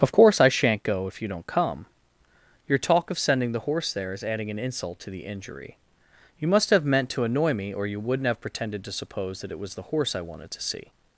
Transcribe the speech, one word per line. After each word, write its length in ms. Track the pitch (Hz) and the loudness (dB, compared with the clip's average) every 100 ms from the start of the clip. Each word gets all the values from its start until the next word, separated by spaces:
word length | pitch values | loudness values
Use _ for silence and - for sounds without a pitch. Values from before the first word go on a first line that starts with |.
Of 120 | 143 | 4
course 280 | - 220 - | 8 8 8
I 80 | 131 | 4
shan't 380 | - 127 107 | 6 2 2
go 240 | - 98 95 | 0 -2 -2
if 120 | - | -6
you 60 | 107 | -6
don't 200 | 87 - | -6 -2
come. 380 | 180 156 73 - _ _ _ _ _ _ _ - | 0 0 -4 -12 _ _ _ _ _ _ _ -2
Your 100 | 135 | 0
talk 320 | - 170 - | 4 2 2
of 80 | 175 | -4
sending 320 | - 131 123 | 0 2 2
the 160 | 113 143 | -2 -2
horse 240 | 160 - | -4 -4
there 220 | 101 95 | -4 -6
is 100 | 98 | -6
adding 260 | 107 110 107 | -4 -4 -4
an 100 | 107 | -4
insult 420 | 127 120 90 - | -4 -4 -8 -8
to 100 | - | -10
the 140 | 92 | -10
injury. 500 | 69 101 - 69 - - _ _ _ _ - _ | -8 -10 -10 -12 -14 -18 _ _ _ _ -20 _
You 80 | 156 | 2
must 240 | 208 - | 2 4
have 140 | 196 | 4
meant 240 | 143 135 123 | 4 2 0
to 140 | - | -2
annoy 280 | 117 127 160 | 0 2 2
me 200 | 113 98 | 0 -4
or 120 | 98 | -4
you 140 | 101 101 | -4 -4
wouldn't 280 | 110 131 131 | -2 -2 0
have 140 | 117 | -2
pretended 440 | 107 - 110 101 | -6 -6 -6 -6
to 80 | 98 | -8
suppose 480 | - - - 95 95 | -10 -8 -6 -6 -6
that 100 | 95 | -8
it 80 | 82 | -8
was 160 | 98 | -8
the 160 | - - | -10 -4
horse 240 | 156 135 | -2 0
I 60 | 95 | -4
wanted 300 | 85 80 80 | -8 -12 -14
to 100 | - | -10
see. 300 | - 90 - _ _ | -8 -10 -14 _ _